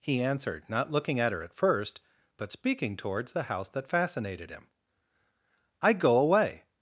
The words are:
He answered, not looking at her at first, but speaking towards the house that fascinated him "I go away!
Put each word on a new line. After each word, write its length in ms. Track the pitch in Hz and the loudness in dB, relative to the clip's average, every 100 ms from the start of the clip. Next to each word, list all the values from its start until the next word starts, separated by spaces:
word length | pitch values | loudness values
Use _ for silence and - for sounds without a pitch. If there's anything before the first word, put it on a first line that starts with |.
He 200 | - 127 | 0 0
answered, 440 | 127 139 135 80 - | 0 -2 -4 -6 -4
not 240 | 113 143 | -2 0
looking 280 | 143 156 127 | -2 0 0
at 120 | 117 | 0
her 120 | 90 | -2
at 100 | 82 | -8
first, 480 | - 190 113 104 - _ _ _ | 0 2 2 -2 -10 _ _ _
but 160 | _ 104 | _ -10
speaking 460 | - 131 131 117 98 | -4 -4 -2 -4 -4
towards 380 | 104 98 123 | -4 -4 -4
the 100 | 170 | -6
house 240 | 120 95 98 | -4 -6 -4
that 200 | 139 - | -8 -2
fascinated 640 | 175 175 - 101 90 85 | 0 0 -4 -6 -8 -12
him 180 | - - _ _ _ _ _ _ _ _ _ _ _ | -16 -18 _ _ _ _ _ _ _ _ _ _ _
"I 100 | 196 | 2
go 240 | 202 151 120 | 4 4 6
away! 460 | 151 202 147 80 _ _ | 6 4 2 -4 _ _